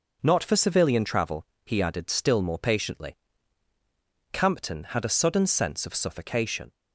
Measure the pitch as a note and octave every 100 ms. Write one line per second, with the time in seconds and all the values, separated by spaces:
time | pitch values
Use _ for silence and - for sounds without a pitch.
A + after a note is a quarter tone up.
0 | _ _ C#3+ E3+ - G#3+ G3 F3+ D#3+ A#2+
1 | G#2 G#2 F2 D#2 - _ - G#2 F2 F2
2 | E2 - - A2+ F2+ E2 - G#2+ - -
3 | C#2+ - _ _ _ _ _ _ _ _
4 | _ _ _ - F#3+ F3+ - D#2 - A#2+
5 | G#2 - E3 G3 G3 - E2+ - - -
6 | - - - - F2 - - _ _